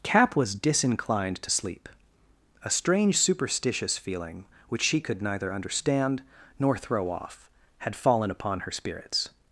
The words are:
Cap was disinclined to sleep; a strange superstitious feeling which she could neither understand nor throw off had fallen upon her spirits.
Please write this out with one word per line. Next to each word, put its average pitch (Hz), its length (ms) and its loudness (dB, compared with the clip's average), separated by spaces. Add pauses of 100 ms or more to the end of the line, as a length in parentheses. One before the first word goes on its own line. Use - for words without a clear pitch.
Cap 240 320 4
was 110 200 2
disinclined 107 880 0
to - 80 -6
sleep; - 400 -4 (720)
a - 60 -6
strange 196 480 4
superstitious - 800 0
feeling 90 480 -8 (240)
which 117 140 -2
she 160 180 2
could 101 200 -4
neither 98 300 -2
understand 135 720 0 (380)
nor 139 180 4
throw 98 320 -2
off - 400 -10 (300)
had - 160 -4
fallen 113 340 4
upon 95 320 -4
her - 100 -8
spirits. - 580 -6 (220)